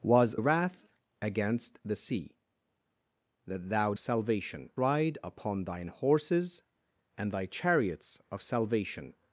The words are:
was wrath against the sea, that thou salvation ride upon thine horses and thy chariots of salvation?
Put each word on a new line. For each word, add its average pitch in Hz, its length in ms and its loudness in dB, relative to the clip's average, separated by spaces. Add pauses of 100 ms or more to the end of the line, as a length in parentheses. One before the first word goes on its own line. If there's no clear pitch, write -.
was 120 320 6
wrath 165 520 0 (340)
against 107 640 -2
the 104 100 -2
sea, - 400 -6 (1120)
that 92 220 -6
thou 107 280 2
salvation 110 800 -2
ride 147 460 2
upon 98 400 -4
thine 87 240 -6
horses 151 760 2 (560)
and 101 140 -2
thy 95 160 -2
chariots 127 720 0 (100)
of 104 120 -8
salvation? 107 720 -2 (180)